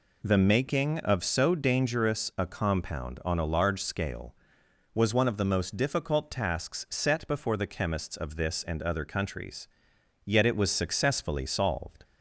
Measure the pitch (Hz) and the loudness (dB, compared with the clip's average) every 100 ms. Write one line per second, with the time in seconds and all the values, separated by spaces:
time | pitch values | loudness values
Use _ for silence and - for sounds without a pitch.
0 | _ _ 92 101 95 110 135 139 143 160 | _ _ 4 6 8 6 4 0 0 -2
1 | - 98 - - 143 175 135 127 127 117 | 2 0 2 2 2 2 2 2 2 2
2 | 113 107 - - 90 - 104 95 - 73 | 0 0 -4 -4 -4 0 0 0 0 -6
3 | 62 65 - 85 76 82 98 98 - - | -6 -6 -2 0 2 2 2 0 -6 -4
4 | 78 58 58 _ _ _ _ _ _ 110 | -4 -6 -12 _ _ _ _ _ _ 2
5 | 113 120 127 104 98 95 90 101 139 170 | 2 4 2 2 2 2 0 -2 -2 -2
6 | - 151 147 - 101 85 - - - - | 0 -2 -2 -4 -2 -2 -6 -12 -10 -4
7 | 147 156 - 147 - 107 101 - 90 80 | 0 -2 -2 -4 0 -2 -2 -2 -2 -2
8 | - - 80 76 80 - - 80 80 78 | -6 -8 -8 -2 -2 -2 -6 -4 -2 -2
9 | 73 101 98 95 - - - _ _ _ | -4 -4 -4 -6 -12 -14 -18 _ _ _
10 | _ _ - 107 117 104 98 - 82 - | _ _ 2 4 4 4 0 0 -2 0
11 | 143 - - 71 67 - 98 69 - _ | 0 0 -2 -4 -4 0 0 0 -8 _
12 | - _ | -20 _